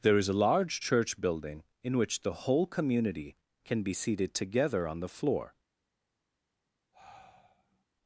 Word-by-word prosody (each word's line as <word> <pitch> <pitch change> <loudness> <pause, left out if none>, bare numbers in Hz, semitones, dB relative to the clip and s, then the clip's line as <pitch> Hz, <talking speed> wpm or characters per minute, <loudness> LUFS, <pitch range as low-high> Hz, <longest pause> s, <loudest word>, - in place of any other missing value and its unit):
There 105 -1 +7
is 100 -1 +2
a 100 - +4
large 185 -4 0
church 120 -5 +1
building 75 0 -4 0.2
in 125 +1 -1
which 110 -3 +1
the - - -5
whole 150 +8 +4
community 120 - -1 0.3
can 115 -2 -1
be 95 -2 -3
seated 100 -2 -2
together 105 - +1
on 80 +2 -6
the 90 - -6
floor. - - -2
105 Hz, 135 wpm, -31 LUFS, 90-125 Hz, 0.3 s, There